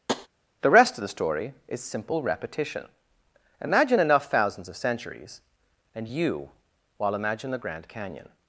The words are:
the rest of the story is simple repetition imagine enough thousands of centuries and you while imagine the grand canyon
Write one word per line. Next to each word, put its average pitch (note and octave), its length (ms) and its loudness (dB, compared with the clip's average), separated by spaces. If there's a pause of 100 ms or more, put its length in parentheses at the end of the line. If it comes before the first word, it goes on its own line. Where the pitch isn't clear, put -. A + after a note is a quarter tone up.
(600)
the C#3 80 4
rest G#3+ 300 8
of A2 40 -6
the G2+ 60 -4
story F2 460 -2 (160)
is B2 120 -6
simple B2+ 400 -4
repetition - 640 -4 (800)
imagine A3+ 380 4
enough D3+ 320 4
thousands G2+ 360 0
of F2+ 80 -14
centuries A#2 680 -6 (540)
and A2+ 120 -8
you A2 460 -4 (460)
while G2+ 180 0
imagine A2 360 -4
the B2+ 80 -4
grand E2+ 300 -10
canyon F#2+ 400 -12 (200)